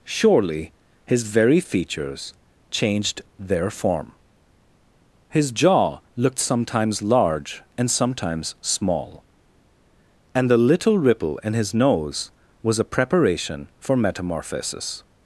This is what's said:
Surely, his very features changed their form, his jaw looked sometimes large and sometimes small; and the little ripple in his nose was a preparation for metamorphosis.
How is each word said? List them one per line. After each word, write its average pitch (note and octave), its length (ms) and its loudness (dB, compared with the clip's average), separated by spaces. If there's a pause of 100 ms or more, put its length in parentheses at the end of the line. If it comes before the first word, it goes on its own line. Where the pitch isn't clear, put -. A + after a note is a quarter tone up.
Surely, F#2+ 680 0 (320)
his B2 180 0
very A2+ 360 4
features D#2 720 -6 (360)
changed G#2 520 -2 (160)
their F#2 320 -2
form, D#2+ 440 -4 (1160)
his D3 220 0
jaw A2+ 460 2 (180)
looked B2 220 -2
sometimes A2+ 640 -2
large G2 640 0 (140)
and B2 120 -2
sometimes F#2+ 720 -4
small; - 640 -4 (1120)
and B2+ 160 2
the A#2+ 60 6
little E3 400 4
ripple A2+ 400 2
in G#2+ 160 -4
his A2 200 -2
nose G#2 580 0 (300)
was A2+ 180 0
a G#2+ 40 0
preparation G2+ 840 -2 (100)
for - 160 -2
metamorphosis. - 1080 -6 (220)